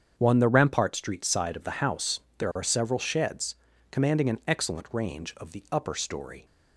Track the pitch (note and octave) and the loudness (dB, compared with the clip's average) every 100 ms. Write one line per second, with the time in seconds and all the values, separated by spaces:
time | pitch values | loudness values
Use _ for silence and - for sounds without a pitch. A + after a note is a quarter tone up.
0 | _ _ A#2+ A#2+ A#2+ B2+ C#3+ C3 G2+ - | _ _ 6 6 8 8 6 4 0 -2
1 | - F#2 - G2 E2+ E2+ - - C3+ E2 | -6 -6 -2 -2 -2 -4 -8 -2 -2 -2
2 | - - _ _ G2+ F2+ - A#2+ A2+ B2 | -6 -8 _ _ -4 -2 -2 -2 0 -2
3 | - D#3+ C#3 - - - _ _ _ - | -2 -2 -2 -4 -10 -10 _ _ _ 0
4 | C#3 D3+ C3 A2+ - D#3+ - E2 - A#2 | 2 2 0 -2 -2 -2 -2 -6 -6 -6
5 | A2 D2 E2 - E2+ G2 _ D3 - D2+ | -6 -8 -12 -14 -16 -16 _ -6 -4 -8
6 | - D2 C2 B1 _ _ _ | -8 -8 -12 -18 _ _ _